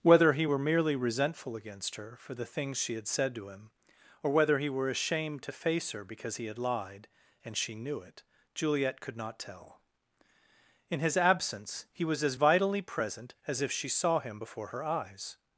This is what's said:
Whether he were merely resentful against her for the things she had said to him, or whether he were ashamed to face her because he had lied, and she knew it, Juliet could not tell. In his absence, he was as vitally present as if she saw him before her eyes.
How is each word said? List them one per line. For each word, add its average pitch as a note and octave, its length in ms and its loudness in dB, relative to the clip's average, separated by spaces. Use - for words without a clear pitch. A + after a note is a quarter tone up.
Whether E3 300 10
he D#3 140 0
were C#3+ 160 2
merely D#3 340 2
resentful B2 640 -2
against G2+ 400 -10
her A2 220 -12
for - 160 -12
the A#2+ 120 -6
things C#3 320 -6
she - 160 -4
had A2 140 -6
said C3+ 260 0
to G2+ 140 -8
him, G2+ 220 -16
or D3 80 0
whether D3+ 280 4
he D3 100 -2
were C3+ 200 0
ashamed D3+ 540 -2
to C#3 100 -8
face E3 380 -2
her G#2 140 -10
because A2 320 -8
he A#2 100 -6
had G#2+ 120 -8
lied, G#2+ 500 -4
and A2+ 120 -8
she - 180 -4
knew B2 260 -6
it, - 220 -20
Juliet C#3+ 460 0
could A2+ 160 -10
not A2+ 220 -8
tell. - 420 -16
In D3+ 120 -2
his D#3 160 0
absence, F3 760 2
he - 120 -4
was D#3 180 0
as C#3 120 2
vitally F3+ 500 6
present A#2 520 -6
as C3 140 -2
if C3+ 100 -2
she - 160 -6
saw E3 320 2
him G#2+ 180 -8
before G#2+ 320 -8
her B2+ 160 -6
eyes. A2+ 520 -6